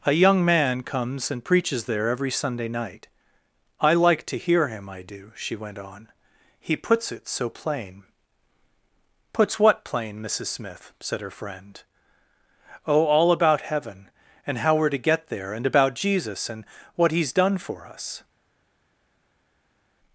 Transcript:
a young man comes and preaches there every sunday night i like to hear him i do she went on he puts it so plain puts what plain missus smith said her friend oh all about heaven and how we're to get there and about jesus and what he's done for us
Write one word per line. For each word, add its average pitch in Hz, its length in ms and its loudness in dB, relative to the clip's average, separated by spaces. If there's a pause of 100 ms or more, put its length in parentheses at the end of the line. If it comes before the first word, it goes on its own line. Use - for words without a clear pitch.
a 147 100 2
young 185 300 6
man 147 380 2
comes 127 480 -4
and 123 140 -6
preaches 170 400 0
there 107 260 -2
every 127 220 -2
sunday 120 360 -4
night 113 400 -8 (720)
i 151 140 4
like 170 320 4
to 131 120 -6
hear 170 300 2
him 101 220 -10
i 92 140 -12
do 98 320 -14
she - 200 -6
went 104 220 -10
on 98 320 -14 (500)
he - 160 -2
puts - 360 -2
it 110 160 -12
so - 220 -4
plain 101 560 -8 (1300)
puts - 280 0
what 208 240 4
plain 110 360 -6
missus 110 300 -6
smith - 500 -12
said 107 220 -6
her 101 80 -8
friend 98 540 -14 (1040)
oh 156 180 4
all 156 260 4
about 160 300 4
heaven 104 480 -8 (380)
and 135 100 -2
how 151 160 4
we're 156 160 4
to 139 80 0
get 156 320 0
there 98 240 -6
and 120 140 -4
about 135 260 4
jesus 147 560 -2
and 110 160 -10 (300)
what 170 160 4
he's 160 200 0
done 185 280 2
for 90 260 -10
us - 380 -14 (1900)